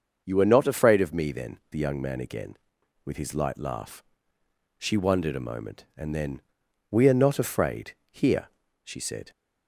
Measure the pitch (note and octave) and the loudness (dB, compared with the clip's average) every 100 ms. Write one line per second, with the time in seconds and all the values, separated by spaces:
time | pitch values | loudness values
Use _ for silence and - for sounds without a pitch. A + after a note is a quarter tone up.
0 | _ _ - F#2+ G2 B2 C#3+ - B2 G#2 | _ _ -2 2 6 6 4 4 6 6
1 | F2 E2 D2+ B1 A#1+ - _ D#2 D2 C#2+ | 2 -2 -4 -6 -10 -14 _ -4 -4 -4
2 | C2+ B1+ B1 A1+ G1+ G#1 _ _ _ _ | -6 -8 -8 -10 -12 -16 _ _ _ _
3 | - D2 C#2 D2 C#2 A#1+ C#2 A#1 - - | -12 -8 -6 -4 -4 -4 -8 -8 -10 -18
4 | _ _ _ _ _ _ _ _ - G#2+ | _ _ _ _ _ _ _ _ -2 0
5 | F#2 F#2 E2 C2+ A#1+ A#1 G#1+ G#1 _ - | 2 0 0 -6 -8 -10 -12 -16 _ -10
6 | D2+ D#2 D2 C2 _ _ _ _ _ G#2 | -6 -4 -4 -8 _ _ _ _ _ 4
7 | C3+ B2+ C#3 C#3 A#2+ - D2+ A1+ - - | 6 6 4 2 -2 0 -2 -2 -14 -20
8 | _ - C#3 - - _ _ _ - - | _ 0 2 2 -2 _ _ _ -16 -12
9 | - - - _ _ _ | -10 -10 -12 _ _ _